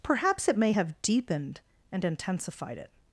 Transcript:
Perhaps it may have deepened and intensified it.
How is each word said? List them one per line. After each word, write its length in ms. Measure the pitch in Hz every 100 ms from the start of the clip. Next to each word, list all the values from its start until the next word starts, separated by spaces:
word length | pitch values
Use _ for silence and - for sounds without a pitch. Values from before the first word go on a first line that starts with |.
Perhaps 440 | - 269 370 392 -
it 100 | 208
may 140 | 220
have 320 | 208 165 156
deepened 580 | - 233 247 156 139 143 _ _ _
and 140 | 190
intensified 720 | 175 160 - 185 - - 127 104
it. 160 | - _ _